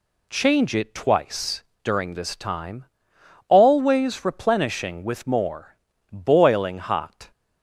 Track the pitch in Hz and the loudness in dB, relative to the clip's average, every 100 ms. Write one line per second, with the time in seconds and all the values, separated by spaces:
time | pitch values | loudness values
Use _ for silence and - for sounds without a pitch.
0 | _ _ _ - 269 294 214 110 107 - | _ _ _ -2 0 2 0 -2 -6 -6
1 | - 95 76 - - - _ _ - 101 | 0 0 0 -10 -8 -10 _ _ -4 -4
2 | 90 87 87 - 113 87 85 113 - _ | -4 -10 -10 -10 -8 -8 -10 -14 -18 _
3 | _ _ _ _ _ 185 240 294 269 269 | _ _ _ _ _ 6 6 4 2 0
4 | 262 - 185 - - 226 131 - 95 87 | -2 -4 -8 -4 -2 0 -2 -4 -8 -8
5 | 101 120 - 123 90 78 - _ _ _ | -8 -6 -2 -2 -2 -8 -18 _ _ _
6 | _ 101 90 156 160 107 95 92 87 92 | _ -8 2 6 6 4 -2 -8 -4 -4
7 | 78 _ - _ _ _ | -4 _ -20 _ _ _